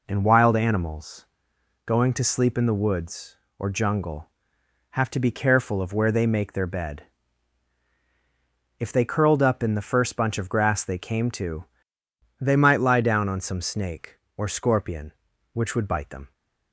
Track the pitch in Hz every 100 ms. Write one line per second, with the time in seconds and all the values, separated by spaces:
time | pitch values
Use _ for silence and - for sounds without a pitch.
0 | - 101 101 113 117 110 113 101 82 78
1 | - - _ _ _ _ _ _ - 117
2 | 127 123 123 - 123 123 120 101 107 90
3 | 82 - - _ _ _ 101 98 107 104
4 | 85 76 - _ _ _ _ _ _ -
5 | 131 139 123 - 139 131 - 98 90 101
6 | 110 110 117 107 101 - 90 90 78 73
7 | - _ _ _ _ _ _ _ _ _
8 | _ _ _ _ _ _ _ _ 113 131
9 | 120 - 151 151 135 - 113 104 - 127
10 | 123 - 110 107 92 110 107 104 - 92
11 | - 113 120 - 90 78 - _ _ _
12 | _ _ _ _ 131 139 143 131 127 123
13 | 117 107 98 95 - 92 - 110 92 80
14 | - _ _ - 104 - 123 107 - 80
15 | 78 _ _ _ _ 117 113 120 101 85
16 | 73 69 67 _ _ _ _